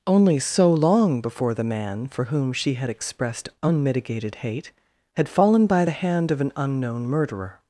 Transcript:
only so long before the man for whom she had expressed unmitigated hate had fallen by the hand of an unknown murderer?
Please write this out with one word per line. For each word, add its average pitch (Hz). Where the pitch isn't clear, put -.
only 185
so 175
long 165
before 117
the 113
man 107
for 123
whom 131
she 135
had 123
expressed -
unmitigated 127
hate 120
had 156
fallen 214
by 180
the 170
hand 170
of 143
an 139
unknown 131
murderer? 123